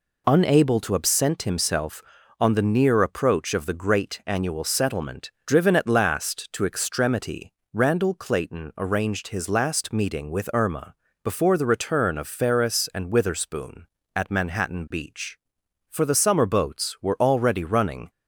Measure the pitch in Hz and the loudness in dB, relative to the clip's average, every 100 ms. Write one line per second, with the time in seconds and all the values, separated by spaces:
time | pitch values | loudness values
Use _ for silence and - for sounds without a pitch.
0 | _ _ - 151 - 147 139 113 - 92 | _ _ 4 4 6 6 6 2 0 -2
1 | - - 135 165 - 87 - 80 78 - | 0 0 0 -2 -4 -2 0 -2 -4 -10
2 | - - _ _ 113 107 104 113 135 113 | -20 -20 _ _ 2 4 2 4 4 4
3 | 92 - 131 90 - 92 78 85 92 104 | 2 2 2 2 0 -4 -4 -4 0 0
4 | 92 - - 95 92 80 78 - 131 101 | 0 -10 -4 -2 -2 -4 -4 0 0 -2
5 | 71 64 - _ - 143 185 180 113 117 | -6 -10 -16 _ 2 4 4 2 4 2
6 | 98 76 - - - - 95 - - - | 2 0 -6 -10 -12 -4 -4 -2 -6 0
7 | 123 117 - 76 - _ _ 101 131 170 | 0 0 -4 -12 -14 _ _ 0 2 2
8 | 190 185 - 101 80 85 78 - 95 104 | -2 -4 -2 -2 -2 -8 -12 -8 -2 0
9 | 107 101 - 98 85 107 139 - - 110 | 0 -4 -6 -8 -2 0 0 -4 -4 -2
10 | 98 78 73 87 101 117 110 73 - _ | -2 -4 -6 -6 -2 0 0 -4 -12 _
11 | _ _ 110 - 175 185 127 113 - 156 | _ _ -8 0 2 2 2 0 0 0
12 | 104 76 - - 123 120 117 - - 98 | 0 -2 -8 -4 0 2 0 -2 -4 -8
13 | 90 117 101 78 - 78 65 - - _ | 0 0 0 -4 -6 -8 -10 -16 -20 _
14 | _ 95 92 98 87 98 90 90 80 85 | _ -6 -2 -2 -2 -4 -4 -6 -8 -10
15 | 71 - - - _ _ _ _ _ - | -10 -12 -14 -14 _ _ _ _ _ -4
16 | 147 139 214 185 107 104 73 - - - | 0 2 4 4 4 2 0 -4 -10 -4
17 | 92 98 127 131 120 95 80 113 104 65 | -4 2 2 4 2 0 0 0 0 -4
18 | 60 _ | -14 _